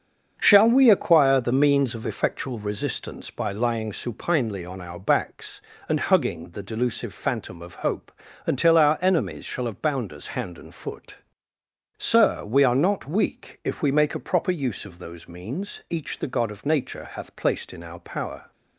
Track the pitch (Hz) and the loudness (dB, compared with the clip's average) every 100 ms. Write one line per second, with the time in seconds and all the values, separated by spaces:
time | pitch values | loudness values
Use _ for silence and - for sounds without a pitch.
0 | _ _ _ _ - 202 226 254 262 196 | _ _ _ _ 4 6 6 6 6 6
1 | - 165 135 135 123 131 143 139 131 113 | 6 6 6 4 2 4 4 4 2 -2
2 | 113 - 143 - 139 117 104 101 131 - | -6 -2 -2 -2 -6 -4 -4 -4 -4 -4
3 | - - - - 107 101 120 117 110 - | -8 -10 -12 -6 -4 0 0 0 -4 -4
4 | 123 - - 170 113 98 87 92 87 90 | -6 -6 0 0 0 -4 -6 -8 -8 -6
5 | 101 139 - - - - _ - - 151 | 2 2 2 -14 -16 -16 _ -20 -4 -2
6 | - 185 120 82 87 104 95 113 123 - | 4 2 2 -4 -8 -10 -6 0 0 -2
7 | 110 - 143 117 - 87 87 - 151 98 | -10 -4 -2 -2 -6 -12 -12 -4 -4 -4
8 | - _ - - - 135 170 165 147 156 | -10 _ -20 -8 -4 2 4 6 4 2
9 | 185 180 95 76 - - 120 104 156 139 | 2 2 0 -6 -8 -4 -4 -2 -2 -2
10 | 101 76 - 139 101 82 78 - 143 - | -4 -8 -6 -6 -4 -8 -14 -8 -8 -8
11 | - - _ _ _ _ _ _ _ _ | -16 -20 _ _ _ _ _ _ _ _
12 | - 226 170 82 87 131 131 127 175 202 | 2 4 4 2 0 4 4 4 2 0
13 | 135 180 156 - - - - - 143 143 | -2 0 0 -2 -20 -8 -6 -2 0 2
14 | 151 147 - 175 - 175 131 - 98 87 | 0 -2 0 0 0 0 -2 -4 -12 -10
15 | 87 85 - 87 92 156 202 - _ 165 | -10 -10 -10 -10 -6 -6 -6 -12 _ -6
16 | - - 143 127 113 104 143 156 - 78 | -6 -6 -2 0 -2 -2 0 0 0 -12
17 | 78 - - - 147 107 - 85 85 87 | -10 -10 -12 -2 0 0 -6 -12 -10 -12
18 | - - 110 69 - _ _ | -8 -6 -6 -8 -14 _ _